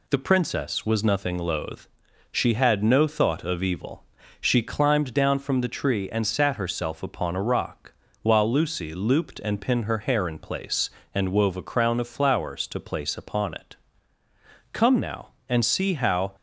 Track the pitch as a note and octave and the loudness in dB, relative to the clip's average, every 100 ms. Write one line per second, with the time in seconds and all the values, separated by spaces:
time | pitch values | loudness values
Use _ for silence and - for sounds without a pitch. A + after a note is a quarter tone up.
0 | _ B2+ - F#3 E3 D#2 D2 - A2 A2 | _ -4 2 2 2 -4 -4 -6 -2 0
1 | G#2+ G2 F#2 F2+ E2+ D#2 D#2 - - _ | 2 0 -2 -2 -2 -2 -4 -12 -16 _
2 | _ _ _ - B2 A2+ B2+ G#2 G#2+ C3 | _ _ _ -2 0 2 2 4 4 4
3 | D3+ - A2 D#2+ F2 F2+ F#2+ E2+ - - | 2 2 0 0 -4 -2 -2 -2 -6 -14
4 | _ _ - - - B2+ A2+ - D3 D3 | _ _ -20 -8 0 0 0 0 2 2
5 | C3+ C#3+ C#3 C#3 - C3 B2 - C#3 A2 | 2 0 2 0 0 0 -2 -2 0 0
6 | G2 A2+ A2 - C#3+ B2 F#2 - E2 D#2+ | -2 -2 -2 0 -2 0 -4 -2 -4 -4
7 | F2+ - F2 F2+ G#2+ B2 F2 - - _ | -8 -4 -2 0 0 0 -2 -12 -20 _
8 | _ _ A2 A2 A2 C3 E3 - D#2 E2+ | _ _ 4 4 4 2 0 -4 -6 -4
9 | G#2+ C#3+ E3+ - G#2 G#2 - A#2+ G#2+ A2+ | 2 2 0 -6 -4 -2 0 0 0 -2
10 | - A#2 F2+ D#2 - D2+ - - - - | 0 0 0 -6 -8 -8 -4 -6 -6 -10
11 | _ G2 F#2 G2+ G2+ F2+ - B2 A#2 A#2 | _ -2 2 4 2 0 -2 0 2 0
12 | A#2 - C#3+ A2+ D2+ C#2 - F#2+ - E2+ | -4 0 0 2 -2 -8 -8 -8 -6 -6
13 | D2 - - G#2 G2 D#2+ - - _ _ | -6 -8 -4 -2 -2 -6 -14 -20 _ _
14 | _ _ _ _ - - _ - A#3 A#3+ | _ _ _ _ -20 -20 _ 2 4 4
15 | E2+ C#2+ - _ - B2 A#2 - F#3+ D3+ | 0 -6 -12 _ 0 0 2 0 0 2
16 | A#2 F2+ F#2+ - | 2 2 0 -4